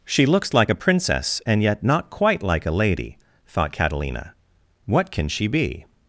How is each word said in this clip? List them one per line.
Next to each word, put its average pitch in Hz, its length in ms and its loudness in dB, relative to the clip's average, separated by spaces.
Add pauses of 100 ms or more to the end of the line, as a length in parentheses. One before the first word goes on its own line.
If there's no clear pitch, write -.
"She - 200 2
looks 190 280 2
like 113 180 4
a 101 60 2
princess - 680 0
and 107 160 2
yet 104 220 0
not 143 260 0
quite 202 320 0
like 85 240 0
a 78 60 0
lady," 85 460 -2 (280)
thought 76 260 -2
Catalina. 73 640 -4 (520)
"What 165 260 0
can 76 160 -2
she 104 200 -2
be?" 110 380 -4 (240)